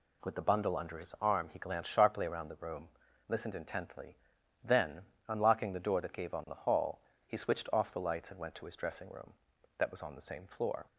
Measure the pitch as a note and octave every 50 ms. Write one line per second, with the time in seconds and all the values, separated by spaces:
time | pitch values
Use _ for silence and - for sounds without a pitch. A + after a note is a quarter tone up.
0 | _ _ _ _ - F#2+ - F#2+ E2 - G2+ G#2+ G2+ G2 F2+ D2 E2+ E2 E2 D#2+
1 | F2 - - - G2+ G#2+ G2+ F2+ E2 D#2+ - F2+ - F#2 F2+ E2+ E2+ - - -
2 | G#2+ G#2 - G#2 F#2 E2 E2+ E2 D#2+ D#2 D#2+ - E2+ E2 D#2+ D2 D#2+ E2 _ _
3 | _ _ _ _ _ - G#2+ A2 - A2 F#2+ F2 D#2 - - F#2+ F2 - - -
4 | C#2+ D#2 - _ _ _ _ _ _ _ _ _ - A2 B2 B2 F#2 D2+ D2 F2
5 | G2 - _ _ _ - A2 G#2+ G#2+ A2 A2 - A#2 G2+ F#2 F2+ F2+ G#2+ G2 F2+
6 | F2 - - - F2+ E2+ - D#2+ D2 - - - - B2 A2+ E2 D#2 D2+ - -
7 | _ _ _ _ _ _ - G#2+ - - A#2 - - - - A2 G#2 - - F#2
8 | F2+ E2+ E2 E2+ - - G2 F#2 E2 E2 - - - E2+ - - - E2 - -
9 | F#2+ F#2+ - - - - - _ _ _ _ _ _ _ _ - - - - -
10 | E2+ D#2 C#2 C#2 - - D2+ D2 F#2+ F#2 - - A#2+ A2 - - - _ _